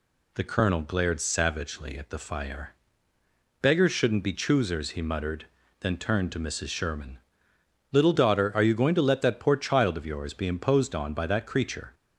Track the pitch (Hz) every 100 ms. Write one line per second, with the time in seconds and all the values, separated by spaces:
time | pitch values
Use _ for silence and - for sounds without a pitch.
0 | _ _ _ - 95 - 107 85 78 90
1 | 87 82 - - 82 73 - - 69 69
2 | 73 76 - 76 71 73 73 _ _ _
3 | _ _ _ _ _ _ 135 165 180 -
4 | 120 107 98 80 - 147 101 82 76 -
5 | 80 80 76 78 - _ _ _ 95 85
6 | - 107 90 82 80 - - - 85 76
7 | 67 65 _ _ _ _ _ _ _ 139
8 | 160 151 117 101 101 104 110 110 135 175
9 | 135 135 131 - - 143 - 135 104 80
10 | 78 73 73 - 92 87 - 139 127 80
11 | 76 76 82 104 - 135 117 - - _
12 | _